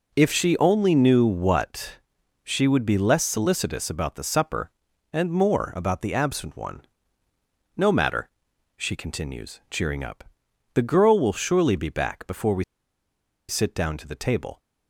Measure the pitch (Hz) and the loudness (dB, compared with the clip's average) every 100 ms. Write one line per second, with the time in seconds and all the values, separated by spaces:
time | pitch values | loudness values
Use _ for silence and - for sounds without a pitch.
0 | _ - 151 - 175 170 170 214 196 151 | _ 2 2 2 0 4 4 4 4 6
1 | 127 123 117 90 90 82 - - - - | 6 6 4 2 2 2 0 -10 -16 -18
2 | _ _ _ _ - - 135 135 107 101 | _ _ _ _ -10 0 2 2 2 2
3 | 101 156 - 110 110 185 80 - - 80 | 2 2 0 -2 -2 -2 -4 -6 -6 -4
4 | 76 - - 151 156 55 55 _ _ _ | -6 -6 -2 -2 -2 -6 -8 _ _ _
5 | _ 156 175 175 196 190 55 92 92 92 | _ -6 -2 0 0 0 -2 -4 -4 -2
6 | 104 98 143 - 80 - 50 50 _ _ | -4 -2 -2 -6 -12 -12 -12 -12 _ _
7 | _ _ _ _ _ _ _ - 202 175 | _ _ _ _ _ _ _ 0 2 4
8 | 69 58 - _ _ _ _ _ - 101 | 2 -2 -8 _ _ _ _ _ -8 -8
9 | 80 - 76 62 53 - _ - 80 71 | -8 -8 -8 -10 -14 -18 _ -6 -4 -4
10 | 62 53 - _ _ _ _ - 120 165 | -8 -12 -20 _ _ _ _ -2 2 4
11 | 214 214 120 - - 180 160 90 80 71 | 6 4 2 0 0 2 2 2 -2 -2
12 | 64 - - 92 110 95 90 _ _ _ | -4 -6 -12 -4 -2 -2 -4 _ _ _
13 | _ _ _ _ - - 107 - 80 78 | _ _ _ _ -10 -4 -2 -2 -4 -4
14 | 71 73 - 110 50 - _ _ | -10 -6 -4 -4 -6 -16 _ _